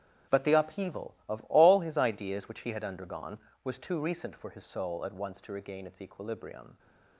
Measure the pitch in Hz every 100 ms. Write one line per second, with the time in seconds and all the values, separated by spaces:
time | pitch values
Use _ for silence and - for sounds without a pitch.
0 | _ _ _ 135 151 156 156 - 190 110
1 | - _ - 107 - 151 170 196 165 151
2 | 123 104 98 98 - 110 117 110 104 90
3 | 90 85 78 107 - _ 131 - - 170
4 | 156 170 110 - 101 104 - 107 92 85
5 | 92 95 98 92 - 101 101 95 92 -
6 | 95 - 107 110 80 - 60 - _ _
7 | _